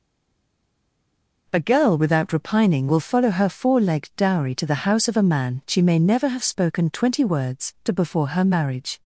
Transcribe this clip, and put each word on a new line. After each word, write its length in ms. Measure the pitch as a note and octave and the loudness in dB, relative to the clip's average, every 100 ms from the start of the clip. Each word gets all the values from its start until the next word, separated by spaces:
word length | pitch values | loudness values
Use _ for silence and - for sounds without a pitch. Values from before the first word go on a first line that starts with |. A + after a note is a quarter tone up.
| _ _ _ _ _ _ _ _ _ _ _ _ _ _ _ | _ _ _ _ _ _ _ _ _ _ _ _ _ _ _
A 100 | F3+ | -4
girl, 360 | D#3 C4+ C#4+ D#3 | 0 2 2 2
without 380 | D#3 D#3+ D#3+ | 2 0 0
repining, 540 | D#3+ - G#3+ G#3+ C#3+ C3+ | -4 -2 2 2 2 0
will 120 | D#3+ | -2
follow 300 | - B3 B3 | 0 0 0
her 180 | F3 G3 | 0 -2
four 320 | - B3+ C4 | 0 0 2
legged 300 | G3 D#3 - - | 2 -2 -6 -2
dowry 360 | F#3+ F#3 C3 B2+ | 0 0 -2 -4
to 100 | D3+ | -4
the 180 | C#3+ | -2
house 240 | F#3+ A3 A3+ | 0 0 0
of 80 | G#3+ | 2
a 60 | |
man 400 | G3 D3 B2+ B2+ - | 2 2 -2 -6 -4
she 140 | F#3 | 2
may 180 | F3 E3 | 2 4
never 300 | E3+ A#3+ C#4+ | 2 2 0
have 160 | B3+ | -4
spoken 460 | - - E3+ - E3 | -6 -2 -2 0 -4
twenty 340 | - B3 B3 | -2 -2 0
words 480 | A#3+ D3+ B2+ C3 - _ | 0 0 -2 -6 -12 _
to 100 | - | -4
before 360 | F#3+ E3+ E3 C#3 | -2 0 0 0
her 140 | D#3+ | 0
marriage. 560 | F#3+ F3 C#3+ B2+ - - _ | 2 2 -2 -4 -8 -14 _